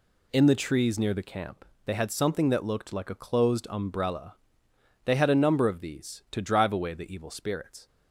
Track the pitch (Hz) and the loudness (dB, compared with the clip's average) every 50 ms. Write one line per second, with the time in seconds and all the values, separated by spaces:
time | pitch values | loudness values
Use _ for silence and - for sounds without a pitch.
0 | _ _ _ _ _ _ - 131 139 147 135 - - - 135 127 123 120 107 110 | _ _ _ _ _ _ 4 6 6 6 6 4 2 0 2 2 2 2 0 0
1 | 110 104 98 101 92 - - 98 87 71 - _ - - _ _ _ - 101 110 | 0 0 0 -2 -6 -8 -10 -10 -10 -10 -14 _ -20 -20 _ _ _ -6 -4 -4
2 | 113 107 - - 143 151 160 - 160 135 127 113 - 107 107 104 - - 101 95 | -4 -4 -2 0 0 0 2 2 2 2 2 0 0 -4 -6 -6 -8 -8 -8 -8
3 | 90 - 95 _ - - - 120 120 120 120 113 - - - 104 101 98 92 95 | -8 -8 -12 _ -8 -2 2 2 4 4 2 -2 -4 -6 -6 -6 -6 -4 -4 -2
4 | 92 92 90 73 69 - - _ _ _ _ _ _ _ _ _ _ _ _ _ | -4 -2 -4 -6 -12 -16 -20 _ _ _ _ _ _ _ _ _ _ _ _ _
5 | _ - 127 135 151 143 143 139 143 151 160 139 127 110 92 85 87 82 73 65 | _ 0 2 2 4 4 4 4 4 4 4 4 2 0 0 -4 -10 -12 -12 -12
6 | - - - - _ _ - 117 101 90 107 107 110 107 101 95 87 85 82 82 | -16 -16 -18 -18 _ _ -8 -8 -2 2 4 4 4 4 2 -2 -2 -4 -6 -8
7 | 82 - 95 90 78 - - - _ 104 101 82 - - - - - _ _ _ | -10 -12 -12 -14 -12 -14 -16 -10 _ -6 -6 -6 -8 -14 -20 -20 -20 _ _ _
8 | _ _ | _ _